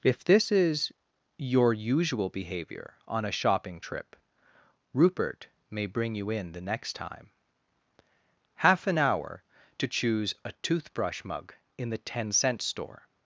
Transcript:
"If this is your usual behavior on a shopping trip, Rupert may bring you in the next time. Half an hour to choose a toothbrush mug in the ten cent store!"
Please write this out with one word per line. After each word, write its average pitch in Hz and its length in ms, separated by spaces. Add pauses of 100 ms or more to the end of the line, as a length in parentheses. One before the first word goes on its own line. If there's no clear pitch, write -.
"If 127 200
this 214 280
is 175 400 (460)
your 123 360
usual 113 560
behavior 87 680 (120)
on 110 180
a 104 60
shopping 92 480
trip, - 360 (760)
Rupert 123 540 (220)
may 104 160
bring 113 300
you 101 140
in 98 240
the 87 80
next 101 320
time. - 360 (1300)
Half 180 320
an 180 100
hour 95 460 (340)
to 135 100
choose 110 560
a - 180
toothbrush 113 640
mug 87 300 (240)
in 123 120
the 113 80
ten 110 340
cent 123 300
store!" - 460 (180)